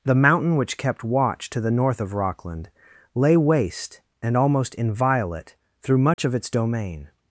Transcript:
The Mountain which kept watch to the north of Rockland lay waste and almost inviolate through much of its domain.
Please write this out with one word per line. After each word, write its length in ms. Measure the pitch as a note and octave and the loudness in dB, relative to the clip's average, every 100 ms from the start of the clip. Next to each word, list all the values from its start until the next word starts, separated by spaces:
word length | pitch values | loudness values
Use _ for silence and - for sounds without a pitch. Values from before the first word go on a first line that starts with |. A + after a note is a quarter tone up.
The 120 | C3+ | 2
Mountain 400 | C3 C#3+ E3+ E3 | 4 4 4 2
which 240 | D#3 B2 - | 0 -2 -2
kept 240 | C3+ - | -4 -4
watch 480 | A2+ B2+ B2+ - - | -2 0 0 -2 -6
to 100 | B2 | -4
the 80 | A2 | 0
north 320 | A#2 C3 B2 | 2 0 0
of 140 | G2 | -4
Rockland 560 | G2+ F#2+ E2+ F2+ E2 E2+ _ - - _ | -2 -4 -4 -10 -10 -12 _ -20 -20 _
lay 240 | A#2+ C#3+ E3+ | 0 4 4
waste 640 | D3+ D#3 F#2 - - - _ _ | 4 2 0 -6 -16 -18 _ _
and 160 | A#2 | -2
almost 380 | B2 C#3 C#3 B2+ | 2 2 2 -2
inviolate 800 | - A2+ G#2+ B2+ C3 F#2+ E2 - _ _ _ | -4 -4 0 0 0 -2 -6 -12 _ _ _
through 160 | - C3 | 0 2
much 260 | C#3 E3+ | 2 0
of 80 | C#3 | -2
its 160 | A#2+ - | -4 -2
domain. 640 | A#2+ A2+ A#2 G2 D#2 C#2+ _ _ | -2 -2 -4 -6 -10 -16 _ _